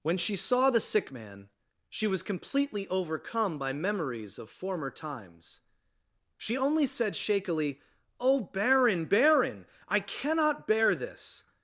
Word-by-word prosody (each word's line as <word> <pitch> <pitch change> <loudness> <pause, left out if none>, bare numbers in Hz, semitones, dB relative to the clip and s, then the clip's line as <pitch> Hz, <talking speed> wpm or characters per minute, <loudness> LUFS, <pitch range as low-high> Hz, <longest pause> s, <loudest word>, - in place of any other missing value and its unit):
When 165 +4 0
she 200 +4 +4
saw 255 +7 +4
the 235 -3 +3
sick 210 -8 +2
man, 100 -5 -13 0.4
she 215 - 0
was 190 -3 +1
completely 205 +2 -3
overcome 185 +1 -2
by 135 -1 -3
memories 140 - -4
of 110 - -11
former 180 -7 -5
times. 105 - -11 0.8
She 235 - -1
only 285 +3 +2
said 235 -4 +1
shakily, 165 -9 0 0.4
"Oh, 265 +2 +3
Baron, 210 -2 +2
Baron! 290 - +3 0.2
I - - +2
cannot 305 0 -1
bear 220 +1 +3
this! - - -4
195 Hz, 135 wpm, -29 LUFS, 150-250 Hz, 0.8 s, she